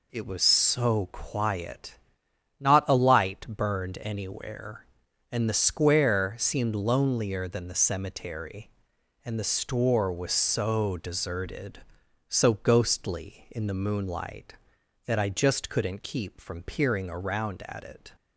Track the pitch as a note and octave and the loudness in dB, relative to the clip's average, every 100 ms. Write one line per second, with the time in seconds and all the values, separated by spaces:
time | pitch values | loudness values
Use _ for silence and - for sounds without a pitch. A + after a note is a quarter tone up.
0 | _ B2 F#2 F#2 - - - B2+ A#2+ A2 | _ -8 -6 0 4 4 2 2 2 2
1 | F#2 - - G#2 G#2+ F#2 F2 - - - | 0 -8 -8 -2 0 0 -6 -12 -16 -20
2 | _ _ _ _ _ _ C#3 D3 D3 C3 | _ _ _ _ _ _ 6 6 6 6
3 | B2+ B2 F#2+ F#2+ - A2 G#2+ G2 F#2 F#2 | 8 6 4 -4 -12 -2 0 0 -4 -6
4 | G#2+ G2+ F#2+ - - G#2+ G#2+ A#2 _ _ | -6 -4 -6 -8 -10 -10 -12 -14 _ _
5 | _ _ _ A#2+ A2+ G#2 - - D3+ D3+ | _ _ _ 0 2 2 0 4 4 6
6 | C#3 G2 F#2+ A2+ - C#3+ A#2 G#2 G2+ C3 | 4 4 0 -2 -2 0 0 0 2 2
7 | C#3 A#2+ G#2 F#2+ F#2 F2+ F2 F2+ - F#2+ | 2 0 -2 -4 -4 -6 -6 0 0 0
8 | F#2+ - F2+ D#2+ D#2+ G2+ - _ _ _ | -4 -8 -10 -8 -10 -12 -16 _ _ _
9 | _ _ B2 A2+ G2+ - - B2 B2+ A#2+ | _ _ -6 -4 -2 -4 -2 0 2 2
10 | F#2+ F2 F2 - - - G#2+ A2 G#2 F#2 | 0 -2 -4 -2 -2 -2 0 0 0 -4
11 | - F2 F2 F2+ F#2 - G2 - - - | -6 -6 -4 -4 -6 -8 -12 -14 -20 -20
12 | _ _ _ - B2+ A2 - A#2+ A2+ - | _ _ _ 2 4 4 4 6 4 -2
13 | - E2+ E2 - - A#2+ G#2 F#2+ G2+ G#2 | -2 -6 -8 -18 -12 -4 -2 -2 -2 -2
14 | F#2+ E2+ E2+ - - - _ _ _ _ | -2 -4 -6 -10 -18 -20 _ _ _ _
15 | - G#2+ G2+ F#2+ C#3 - - - F#2+ G2 | -2 0 0 2 2 2 -2 -2 -2 -6
16 | - C3 F#2+ - - E2+ - - C#3 G2+ | -6 -6 -6 -10 -12 -10 -8 -2 0 0
17 | F#2 E2+ F#2+ G#2 A2 F#2 - - - - | -4 -6 -4 -2 -4 -6 -10 -12 -12 -18
18 | - - _ | -20 -20 _